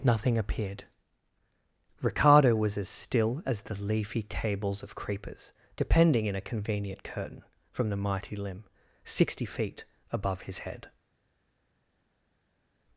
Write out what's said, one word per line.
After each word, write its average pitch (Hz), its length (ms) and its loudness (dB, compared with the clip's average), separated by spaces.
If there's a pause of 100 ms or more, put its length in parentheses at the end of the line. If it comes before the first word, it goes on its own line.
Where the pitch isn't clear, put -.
Nothing 120 320 2
appeared. 107 500 -4 (1160)
Ricardo 139 540 6
was 107 200 0
as 101 140 -4
still 117 560 0
as 123 180 -2
the 101 160 -8
leafy 107 440 -2
cables 101 580 -2
of - 140 -14
creepers - 580 -8 (220)
depending 147 500 6
in 101 100 -2
a 98 60 -4
convenient 104 640 -4
curtain - 400 -8 (260)
from 113 200 -2
the 101 80 0
mighty 98 380 -2
limb 101 280 -6 (400)
sixty - 420 2
feet - 400 -6 (260)
above 98 320 -4
his - 160 -4
head. - 320 -10 (2000)